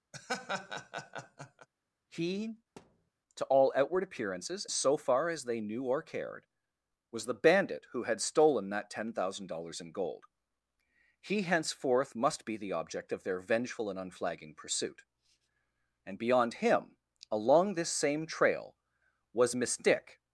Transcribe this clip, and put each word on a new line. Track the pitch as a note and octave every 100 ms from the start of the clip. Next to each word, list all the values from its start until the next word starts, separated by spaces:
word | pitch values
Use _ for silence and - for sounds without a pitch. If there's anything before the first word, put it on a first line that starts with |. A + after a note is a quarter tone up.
| _ - - B3+ - F#3 - - - - - - - - C#3 _ - _ _ _ _
He, | - E3 G3 A3 A3 _ - _ _ _ _ _
to | -
all | - C3+ C3+
outward | C3 C#3 F#3
appearances, | F#3 - G#2 F2+ - F#3+ -
so | - C3+ D3+
far | - B2+ E3+
as | D#3+
they | B2 A#2
knew | G#2+ A2+
or | C3 C#3
cared, | D#3 A2 B1+ G#1 _ _ _ _ _ _ _
was | A#2
the | A#2
bandit | A2+ D#3+ F#3+ D#3 D2 -
who | B2+
had | A2+ G#2+
stolen | - - D#3 B2 G2
that | G#2 -
ten | A#2+ A2
thousand | A2 F#2+ G2+ F#2
dollars | E2 E2+ D#2
in | E2+
gold. | F#2 E2+ G#1 - _ _ _ _ _ _ _ _ _
He | - G3+
henceforth | E3+ F3 D#3 - C3+ B2 C#3
must | A2+ C3+ -
be | - G#2+
the | G2+
object | E2+ D#2+ F#2 -
of | G2+
their | G#2 F#2
vengeful | F#2 A#2 B2 - G#2+
and | F#2
unflagging | F#2 - F#2+ E2 D#2
pursuit. | D2+ - - D#2 - _ _ _ _ _ _ _ _ _ _
And | - F#2+
beyond | A#2 B2 A#2
him, | - A3+ C3 - _ _ _ -
along | G#2+ A2 D#3 G3+
this | E3+ E3+
same | - D3 D3+ D#3+
trail | - C#3 D#2 A1 _ _ _ _ _ _
was | G#2+ B2
Miss | B2 A#2 -
Dick! | G#3 C#3 - - _